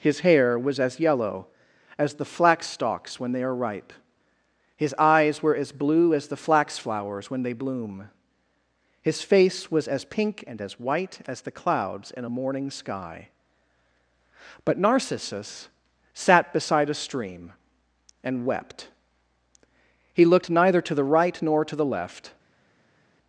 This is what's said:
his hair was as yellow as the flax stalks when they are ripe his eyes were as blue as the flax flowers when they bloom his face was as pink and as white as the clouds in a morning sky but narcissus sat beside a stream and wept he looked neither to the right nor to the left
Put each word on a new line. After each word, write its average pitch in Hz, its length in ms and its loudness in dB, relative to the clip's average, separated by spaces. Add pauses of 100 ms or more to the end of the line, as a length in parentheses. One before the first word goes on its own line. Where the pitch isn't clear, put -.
his 147 200 0
hair 131 360 6
was 131 220 -4
as 127 200 -2
yellow 117 460 0 (500)
as 147 200 -2
the 143 100 -8
flax 170 400 2
stalks - 540 -6
when 123 140 -4
they 127 100 -4
are 131 100 -4
ripe 117 400 -6 (800)
his 147 220 -2
eyes 156 460 4
were 156 120 2
as 135 160 -6
blue 156 440 2
as 143 120 -4
the 143 80 -6
flax 151 440 0
flowers 101 500 -6
when 131 140 -4
they 123 100 -4
bloom 117 560 -8 (920)
his 156 180 -2
face 185 480 2
was 156 180 -2
as 135 180 -4
pink 214 440 -6
and 113 140 -12
as 101 180 -10
white 151 480 -4
as 131 140 -10
the 127 100 -12
clouds 101 600 -4
in 127 120 -12
a 117 60 -8
morning 131 420 -6
sky 87 600 -10 (1400)
but 151 120 2
narcissus 165 920 -2 (460)
sat - 400 4
beside 151 380 0
a 147 100 -6
stream 90 520 -10 (680)
and 127 220 -4
wept - 440 -6 (1200)
he 175 120 8
looked 175 260 4
neither 175 300 4
to 160 140 -4
the 139 100 2
right 165 360 2
nor 156 240 0
to 151 100 -10
the 147 100 0
left 95 480 -6 (960)